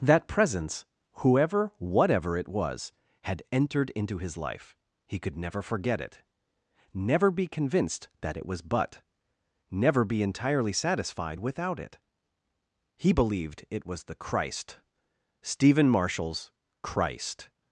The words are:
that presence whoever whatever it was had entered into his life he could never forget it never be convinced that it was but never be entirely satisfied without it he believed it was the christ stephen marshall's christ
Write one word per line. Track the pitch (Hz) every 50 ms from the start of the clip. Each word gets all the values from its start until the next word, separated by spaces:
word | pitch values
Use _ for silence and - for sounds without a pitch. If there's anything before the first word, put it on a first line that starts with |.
| 127
that | 131 151 165 -
presence | - - 208 214 160 107 90 80 76 - - - _ _ _ _ _ _
whoever | - - 131 123 135 151 165 196 208 208 208 _
whatever | _ 87 90 90 113 175 190 131 92 76 87 85
it | 87 80
was | - 87 104 87 71 64 60 - - _ _ _ _ _ _ -
had | - 95 80 - _
entered | - 131 143 143 - 143 139 131
into | - 110 104 101 107
his | 85 87 90 78
life | 82 78 65 55 - - - _ _ _ _ _ _ _
he | _ - 90
could | - 92 73
never | 82 85 85 - 101
forget | 98 - 117 101 92 123 117 80
it | 65 - - - _ _ _ _ _ _ _ _ _ _ _ _ _ _
never | - 92 95 110 143 170 196 196
be | 175 175 185
convinced | 165 - 156 147 131 147 185 101 82 - - - _ _ _
that | - 80 78
it | 82 -
was | - 92 85 80
but | 80 117 117 78 - - - _ _ _ _ _ _ _ _ _ _ _ _ _ _
never | 92 95 113 147 147 127 117
be | 98 117 107 104
entirely | 98 92 - 120 131 147 139 117 104 98
satisfied | - - 165 185 135 - - - - 85 80 78
without | 82 101 127 - - 175 185 175 -
it | 73 - - _ _ _ _ _ _ _ _ _ _ _ _ _ _ _ _ _ _ _ _
he | _ - -
believed | - - 120 110 104 92 82 78 76 - - _
it | - 107 -
was | 87 90 85 -
the | - 80
christ | _ - - - 101 80 67 - - - - - _ _ _ _ _ _ _ _ _ _ _ _ _
stephen | - - - _ 127 143 143 151 151 135
marshall's | 120 98 90 90 - - 85 80 80 - - - _ _ _ _ _ _ -
christ | - - - 104 73 62 58 - - - - - - _ _ _ _